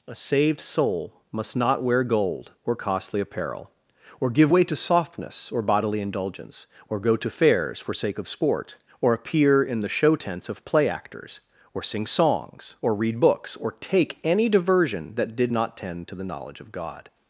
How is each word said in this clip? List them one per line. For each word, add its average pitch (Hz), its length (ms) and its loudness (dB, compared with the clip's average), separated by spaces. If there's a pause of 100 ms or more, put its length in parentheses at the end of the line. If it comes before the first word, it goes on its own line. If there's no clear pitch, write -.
A 120 80 -12
saved 147 440 2
soul 95 540 -2 (180)
must - 240 -6
not 123 280 2
wear 123 200 2
gold 98 500 -2 (120)
or 120 100 0
costly 98 440 -4
apparel, 78 500 -6 (500)
or 127 120 0
give 147 200 6
way 180 140 6
to 151 140 -2
softness - 760 -2
or 123 100 -2
bodily 104 400 0
indulgence, 98 680 -6 (200)
or 104 140 -4
go 113 160 4
to 113 120 -4
fairs 95 520 2
for - 120 -6
sake - 240 -4
of 98 120 -6
sport, - 480 -2 (240)
or 123 120 4
appear 139 480 4
in 117 200 -2
the 101 80 -2
show 156 260 4
tents 92 360 -6
of 104 160 -10
play 151 220 2
actors, - 520 -8 (340)
or 95 80 -6
sing 107 240 -4
songs, 110 720 -2
or 117 140 0
read 113 260 0
books, - 380 4
or 110 140 -4
take - 520 -2
any 202 240 2
diversion 170 680 0
that 113 200 -2
did 123 160 0
not 113 280 -2
tend 87 320 -8
to 92 60 -10
the 95 100 -8
knowledge 71 340 -10
of 104 140 -18
God. 80 360 -10 (200)